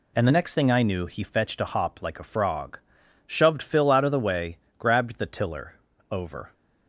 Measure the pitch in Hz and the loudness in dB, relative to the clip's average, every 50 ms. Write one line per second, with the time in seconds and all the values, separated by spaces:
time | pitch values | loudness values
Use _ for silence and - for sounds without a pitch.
0 | _ _ _ 120 120 123 143 170 170 - - 165 143 127 123 123 120 104 95 90 | _ _ _ 2 2 4 4 4 2 0 -2 2 2 4 4 4 2 2 0 -2
1 | 87 85 - - 95 - - 113 110 - - - 101 - - 95 87 80 _ - | -4 -6 -6 -10 -10 -4 -2 -2 -2 -2 -4 -6 -6 -4 -2 -2 -2 -2 _ -8
2 | 87 82 82 - - - - 110 101 92 80 76 69 64 - - _ _ _ _ | -10 -10 -8 -10 -16 -6 -2 0 0 0 -2 -4 -8 -12 -16 -20 _ _ _ _
3 | _ _ _ _ _ _ - - 156 160 160 131 - - - 151 147 143 135 135 | _ _ _ _ _ _ 0 4 4 4 4 2 -8 0 0 2 4 6 4 4
4 | 139 143 143 135 113 101 92 87 85 85 85 _ _ _ _ _ - 117 117 123 | 4 2 0 0 0 0 -2 -2 -4 -6 -8 _ _ _ _ _ 0 2 2 2
5 | 123 117 - - 104 - - - 104 85 78 71 - - - _ _ _ _ _ | 2 -2 -6 -8 -8 -8 -4 -6 -6 -4 -4 -10 -12 -14 -20 _ _ _ _ _
6 | _ _ 107 92 90 80 73 65 - - _ _ _ _ _ _ _ | _ _ -6 -6 -6 -8 -10 -12 -14 -14 _ _ _ _ _ _ _